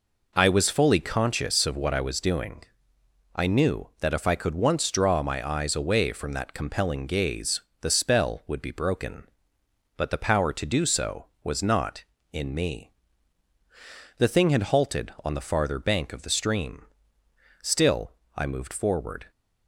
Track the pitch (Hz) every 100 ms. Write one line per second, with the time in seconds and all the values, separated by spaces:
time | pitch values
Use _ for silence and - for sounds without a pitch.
0 | _ _ _ 92 95 95 95 - 151 95
1 | - 113 117 - - - - 69 71 67
2 | 67 67 95 82 58 - - _ _ _
3 | _ _ _ - 90 110 147 57 - _
4 | 78 76 90 87 - 80 120 165 - -
5 | 95 82 69 67 65 76 73 76 73 110
6 | 73 57 71 67 65 - 73 - 95 69
7 | 67 92 87 55 55 - _ _ 80 -
8 | - 120 67 57 - 71 64 - 85 92
9 | 64 - - _ _ _ _ _ _ -
10 | 78 - - 104 82 71 76 131 170 -
11 | 55 50 - _ 80 73 101 107 55 -
12 | _ _ _ 80 69 71 87 60 - _
13 | _ _ _ _ _ _ _ - - -
14 | - _ 120 175 175 139 98 139 143 71
15 | 57 - 76 73 - 82 71 67 101 101
16 | 69 - - - 107 107 69 - - _
17 | _ _ _ _ _ _ - - 156 62
18 | 52 _ _ - 71 65 65 - 107 87
19 | 62 - - _ _ _